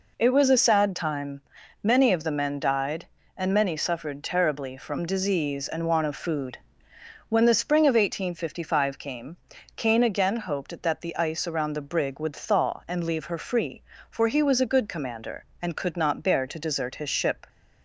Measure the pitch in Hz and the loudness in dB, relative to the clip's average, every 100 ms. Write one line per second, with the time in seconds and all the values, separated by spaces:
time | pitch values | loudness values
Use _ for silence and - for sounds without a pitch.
0 | _ - 233 269 262 262 - 202 202 180 | _ 0 4 6 6 4 6 4 4 0
1 | 160 147 143 139 _ - - _ 202 254 | -2 -2 -4 -8 _ -20 -20 _ 2 4
2 | 262 175 156 147 143 143 139 135 139 160 | 4 4 0 0 0 0 0 0 -2 -4
3 | - _ _ - 190 202 208 156 - 170 | -8 _ _ -4 0 2 2 -2 -2 -2
4 | 156 143 - 180 170 143 135 131 - 147 | -4 -6 -2 2 2 0 -8 -10 -6 -4
5 | 170 190 196 185 147 139 143 165 165 160 | -2 -2 0 0 0 -4 -6 -4 0 0
6 | 156 143 175 151 131 - _ _ _ - | 0 -4 -4 -2 -4 -10 _ _ _ -20
7 | - - _ 226 233 226 - 302 302 233 | -20 -20 _ 4 4 2 2 4 6 4
8 | 202 - 185 170 160 - 160 156 139 139 | 2 0 -4 -2 -6 -6 0 0 0 -4
9 | 143 123 127 175 _ - - - 226 226 | -10 -10 -12 -16 _ -20 -20 -4 2 4
10 | 240 202 190 226 202 143 139 170 170 156 | 4 2 0 0 -4 -6 -6 -4 -2 -2
11 | 170 - 160 160 175 160 151 147 143 170 | -4 -2 -2 -2 -4 -2 -2 -4 -2 -2
12 | 139 135 156 - - 196 127 - - 180 | -2 -2 -6 -6 0 2 2 -2 -6 -4
13 | 165 160 156 170 - 240 156 - - - | -2 -4 -4 -8 -2 -2 -2 -8 -20 -20
14 | - - 226 285 285 240 247 262 208 165 | -14 -2 0 2 2 2 2 2 0 -6
15 | 131 117 113 73 - - 175 165 180 165 | -6 -6 -10 -10 -14 -8 -6 -4 -4 0
16 | 156 147 190 151 131 160 160 143 127 - | 0 0 0 0 0 -4 -4 -4 -6 -6
17 | 147 - 160 - - _ _ _ | -6 -2 -2 -2 -10 _ _ _